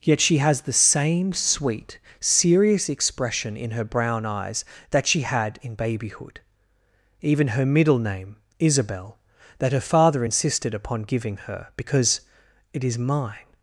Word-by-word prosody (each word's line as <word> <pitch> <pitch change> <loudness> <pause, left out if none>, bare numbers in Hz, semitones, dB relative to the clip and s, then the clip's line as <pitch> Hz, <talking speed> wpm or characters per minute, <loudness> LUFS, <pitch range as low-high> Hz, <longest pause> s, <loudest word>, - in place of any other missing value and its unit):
Yet 155 -2 +3
she 165 - +5
has 145 -2 +2
the 135 - -8
same 165 +9 +4
sweet, 135 -9 -1 0.2
serious 190 +1 +4
expression 125 -5 -2
in 115 +1 -9
her 115 0 -4
brown 115 0 -3
eyes 105 +1 -5 0.2
that 140 -2 0
she 170 +2 +4
had 115 -4 -3
in 120 -5 -12
babyhood. 110 -1 -8 0.8
Even 150 -1 +1
her 130 +4 -1
middle 150 -1 +4
name, 100 -2 -7 0.2
Isabel, 110 - -1 0.4
that 130 0 -1
her 135 - 0
father 160 -6 +3
insisted 120 0 0
upon 110 +2 -7
giving 110 -2 -5
her - - -12
because 125 -7 +1 0.5
it 140 -3 -6
is 120 -2 -2
mine!" 125 -3 -5
125 Hz, 145 wpm, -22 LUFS, 110-150 Hz, 0.8 s, she